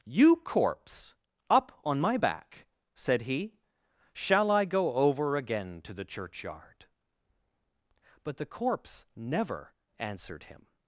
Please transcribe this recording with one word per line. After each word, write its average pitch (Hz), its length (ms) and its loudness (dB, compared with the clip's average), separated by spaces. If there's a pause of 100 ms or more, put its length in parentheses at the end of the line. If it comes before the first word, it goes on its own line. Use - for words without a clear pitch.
"You 254 300 6
corpse, - 760 -2 (360)
up 254 340 2
on 139 180 0
my 220 160 2
back," 95 520 -4 (280)
said 123 280 0
he, 139 340 -6 (560)
"shall 208 360 2
I 208 140 4
go 180 300 0
over 143 420 2
again 104 460 -4
to 104 120 -14
the 95 120 -8
churchyard?" - 800 -12 (1400)
but 147 140 -8
the 151 80 -6
corpse - 600 -6 (120)
never 117 560 -4 (240)
answered 98 480 -10
him. - 220 -20 (200)